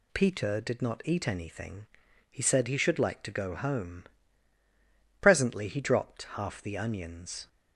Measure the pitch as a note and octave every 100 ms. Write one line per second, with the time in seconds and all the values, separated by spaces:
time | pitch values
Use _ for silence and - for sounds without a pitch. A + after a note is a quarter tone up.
0 | _ - G3 F#3 G#2 G#2 A2+ A#2+ B2 A2+
1 | - E3+ - F2+ E2 - E2+ F#2 G#2+ _
2 | _ _ _ - - C3+ A#2+ C3+ - D#3
3 | G#2+ - - G#2 F#2+ F2 C3 C3+ F2 F2
4 | - _ _ _ _ _ _ _ _ _
5 | _ _ G3+ D#3+ A#2+ G#2 G#2 C#3+ C3+ A#2
6 | - - - - G2 - G#2 G2 A2+ G#2
7 | E2 E2+ F2+ - - _ _